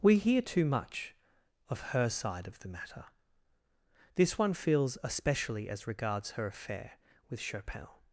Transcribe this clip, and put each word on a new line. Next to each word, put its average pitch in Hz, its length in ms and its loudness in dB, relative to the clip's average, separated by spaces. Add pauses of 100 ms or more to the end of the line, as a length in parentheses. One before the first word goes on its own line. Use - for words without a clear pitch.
We 208 160 10
hear 233 240 4
too 175 240 2
much - 480 -2 (560)
of - 220 -6
her 123 180 2
side 92 380 -6
of - 120 -14
the - 80 -14
matter. - 380 -12 (1080)
This 180 220 4
one 208 160 2
feels 143 500 2
especially 117 680 -2
as 101 160 -8
regards 104 460 -4
her 110 160 -4
affair - 460 -10 (360)
with 120 100 -8
Chopin. - 500 -10 (260)